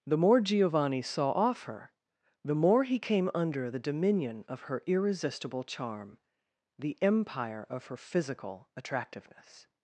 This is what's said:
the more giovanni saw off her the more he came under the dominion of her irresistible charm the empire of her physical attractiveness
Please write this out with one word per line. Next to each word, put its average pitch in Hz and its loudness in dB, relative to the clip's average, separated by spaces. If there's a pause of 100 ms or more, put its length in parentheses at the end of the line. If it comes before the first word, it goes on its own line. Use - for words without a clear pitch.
the 147 2
more 208 8
giovanni 160 2
saw 139 -2
off 233 0
her - -14 (520)
the 147 -2
more 185 6
he 254 0
came 196 0
under 143 -2
the 123 -4
dominion 147 0
of 127 -8
her 131 -6
irresistible 165 -2
charm 107 -10 (580)
the 147 -6
empire 139 0
of 127 -8
her 127 -10
physical 131 -4
attractiveness - -10 (160)